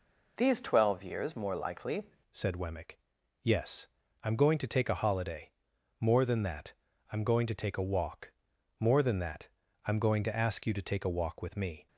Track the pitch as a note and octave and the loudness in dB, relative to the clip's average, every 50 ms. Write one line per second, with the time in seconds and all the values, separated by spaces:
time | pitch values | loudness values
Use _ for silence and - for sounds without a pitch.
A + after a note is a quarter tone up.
0 | _ _ _ _ _ _ _ - A#3+ C4+ B3+ - - - - A#2 G#2+ G#2 G2 F#2 | _ _ _ _ _ _ _ 2 4 4 4 2 0 2 4 4 6 4 2 -2
1 | G2+ F2+ F2+ F2+ G#2+ D#3 - A2+ G#2 G2 F#2+ E2 - F2 F2 - - A#2+ D3 G3+ | -4 -8 -6 -4 -4 -6 -4 -4 -4 -2 -2 -2 -4 -6 -6 -6 -6 -6 -6 -6
2 | G#3 - _ _ _ _ - - - G2 F2 F2 F2+ E2 D#2+ D#2+ E2 - - _ | -6 -10 _ _ _ _ -6 -2 -2 -2 -2 -2 -6 -6 -6 -10 -12 -16 -20 _
3 | _ _ _ _ _ _ _ _ _ A2+ G#2+ E2+ - - - - - _ _ _ | _ _ _ _ _ _ _ _ _ 2 2 2 2 -2 -4 -6 -6 _ _ _
4 | _ _ _ _ - A2 A2 A2+ C#3+ D3+ D#3+ D3+ - A#2 - C3+ B2 - F#2+ F2 | _ _ _ _ -4 -2 2 4 4 4 4 0 -2 0 0 0 0 0 -2 0
5 | - G#2+ G2 F#2 F2+ F2 E2 D#2 - _ _ _ _ _ _ _ _ _ _ _ | 0 0 0 0 -2 -4 -8 -10 -12 _ _ _ _ _ _ _ _ _ _ _
6 | A2+ A2 A#2 B2+ C3 A#2+ A#2+ A2+ G#2 F2+ D#2 D2+ - - - _ _ _ _ _ | 2 4 6 6 4 4 2 0 0 -2 -4 -6 -10 -14 -18 _ _ _ _ _
7 | _ _ - G#2+ G#2+ A#2 A#2 A#2+ A#2 A2 G#2+ - - G2+ - - F#2+ F#2+ G2 F#2 | _ _ -4 -2 0 2 2 2 2 0 -2 -2 -4 -4 -2 -2 -2 0 0 0
8 | D#2+ D#2 - _ - - _ _ _ _ _ _ _ _ _ _ A2 A2+ B2+ D3 | 0 -2 -6 _ -20 -20 _ _ _ _ _ _ _ _ _ _ 2 4 4 4
9 | C#3 B2+ G#2+ F#2 F2 D#2+ D#2 - - _ _ _ _ _ _ _ _ - G#2 G#2+ | 4 2 0 0 -2 -4 -6 -10 -14 _ _ _ _ _ _ _ _ -2 0 2
10 | A2 A2 G#2+ G#2+ G2+ A2 G#2 A2+ A2+ A2+ - - - A2+ G2+ G2+ - - G#2 G2 | 2 2 2 2 0 -2 -2 0 0 0 0 -2 -2 -2 -4 -2 -2 -4 -4 -2
11 | - F#2+ F2 F2 E2+ D#2+ - - - F2 - G#2 G2 F2+ D#2 - - _ _ | -2 -2 -2 0 -2 -4 -4 -6 -10 -8 -4 -4 -4 -4 -6 -10 -18 _ _